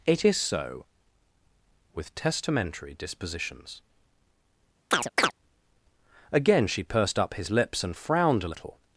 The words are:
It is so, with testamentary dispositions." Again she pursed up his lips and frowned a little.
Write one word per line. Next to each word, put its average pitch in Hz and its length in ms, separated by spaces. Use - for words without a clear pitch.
It 165 180
is 202 100
so, 65 500
with - 220
testamentary 95 840
dispositions." - 840
Again 151 360
she - 160
pursed 107 360
up 92 140
his 95 160
lips - 340
and 87 100
frowned 151 500
a 85 100
little. - 320